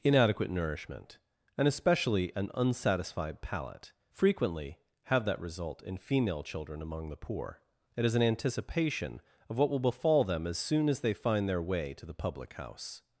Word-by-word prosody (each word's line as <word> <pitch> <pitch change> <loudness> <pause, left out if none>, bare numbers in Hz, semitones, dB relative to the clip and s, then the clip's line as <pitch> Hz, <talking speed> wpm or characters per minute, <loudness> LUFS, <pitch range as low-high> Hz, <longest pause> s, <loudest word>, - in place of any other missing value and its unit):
Inadequate 130 -8 +6
nourishment, 85 -5 -5 0.4
and 140 - +5
especially 125 - +3
an 100 0 -2
unsatisfied 95 - 0
palate, - - -8 0.2
frequently 85 - +1 0.2
have 130 -4 +2
that 100 - 0
result 85 0 -7
in 95 - -7
female 105 - +1
children 75 +1 -8
among 80 0 -7
the 75 - -9
poor; - - -8 0.3
it 120 - -1
is 120 0 +3
an 120 - +5
anticipation 120 - 0 0.3
of 110 +3 -5
what 145 0 +6
will 140 -1 0
befall 130 +5 +4
them 85 -3 -2
as 85 +1 -2
soon 155 - +3
as 140 - +1
they 115 -3 +2
find 105 -2 +1
their 90 -2 0
way 85 -5 -2
to - - -16
the - - -11
public - - -6
house. - - -9
105 Hz, 170 wpm, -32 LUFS, 85-130 Hz, 0.4 s, Inadequate